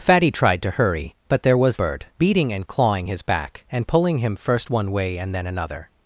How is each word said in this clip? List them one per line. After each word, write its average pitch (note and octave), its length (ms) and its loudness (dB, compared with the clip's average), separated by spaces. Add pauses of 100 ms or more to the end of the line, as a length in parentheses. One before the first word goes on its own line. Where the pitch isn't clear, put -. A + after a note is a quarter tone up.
Fatty F3 300 4
tried F#2 320 2
to G2 80 -2
hurry; E2+ 420 -2 (140)
but C3+ 160 -2
there B2+ 140 4
was B2+ 200 2
bird, D2+ 300 -4 (120)
beating F3 320 2
and F#2+ 160 -6
clawing G2+ 400 0
his F#2+ 160 -6
back, E2 500 -4
and A#2+ 160 -2
pulling E3+ 300 2
him A2+ 180 0
first B2 360 -2
one G#2 200 -2
way F#2 280 -2
and F#2+ 160 -4
then F2+ 100 -4
another. E2+ 460 -6 (140)